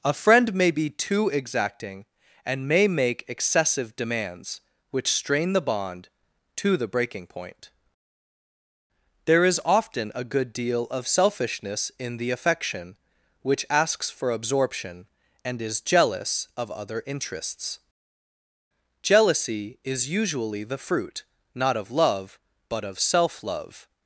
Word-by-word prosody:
A 145 - +2
friend 225 - +6
may 180 -2 +4
be 155 -1 -2
too 200 +8 0
exacting, 100 -6 -3 0.4
and 135 +1 -3
may 180 +7 +6
make 130 - 0
excessive 130 -2 +1
demands, 115 -7 -5 0.3
which 130 -1 +1
strain 155 +6 +1
the 190 -1 +1
bond 90 -3 -4 0.5
to 195 -2 +2
the - - -3
breaking 120 -8 -3
point 90 0 -14 1.6
There 165 +2 +6
is 180 -2 +5
often 200 - +1
a 125 - -4
good 125 -2 -2
deal 120 0 -2
of 130 0 -6
selfishness 125 - +1
in 120 -1 -7
the 120 +2 -3
affection, 125 - -2 0.5
which 135 +1 0
asks 150 +2 +2
for 125 - -3
absorption, 115 -6 -2 0.4
and 125 -2 -6
is 110 0 -2
jealous - - +2
of 120 -3 -5
other 105 +2 -7
interests. 140 -1 -6 1.2
Jealousy 115 - +3
is 130 +1 -2
usually 130 - -2
the 135 +5 -7
fruit, - - -4 0.3
not 130 -1 +1
of 105 0 -7
love, 110 -11 +1 0.3
but 110 -2 -4
of 95 -2 -9
self 170 -2 +3
love. - - -8
125 Hz, 130 wpm, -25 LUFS, 110-160 Hz, 1.6 s, friend